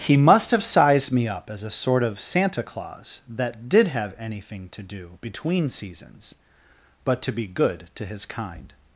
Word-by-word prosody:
He 145 - +6
must 165 +10 +7
have 230 -4 +3
sized 140 - +5
me 125 -2 +1
up 100 0 -8
as 105 0 -11
a 110 - -8
sort 125 +4 0
of 110 -4 -3
Santa 185 -9 0
Claus - - -12
that 120 0 -6
did 215 -1 +6
have 105 - -5
anything 105 -4 -11
to - - -12
do 90 -3 -15
between 160 +6 -3
seasons 95 -8 -11 0.7
but - - 0
to - - -2
be 115 +1 -5
good 90 -2 -2
to 105 - -9
his 105 +1 -5
kind. 95 -8 -11
115 Hz, 180 wpm, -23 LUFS, 100-140 Hz, 0.7 s, must